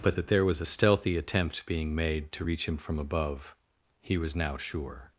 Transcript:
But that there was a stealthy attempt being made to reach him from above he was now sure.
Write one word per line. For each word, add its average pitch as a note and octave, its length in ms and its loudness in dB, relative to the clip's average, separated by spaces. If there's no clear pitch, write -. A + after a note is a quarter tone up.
But F2+ 140 2
that F2+ 140 -4
there G2 180 6
was F2 160 2
a E2+ 60 -2
stealthy F#2+ 520 4
attempt E2+ 500 0
being D#2 280 -2
made D#2 380 -2
to E2+ 120 -8
reach E2+ 240 -2
him E2 100 -2
from D#2 220 -4
above D2 560 -4
he F#2 140 0
was D#2+ 160 -2
now D2 240 -2
sure. C2+ 600 -8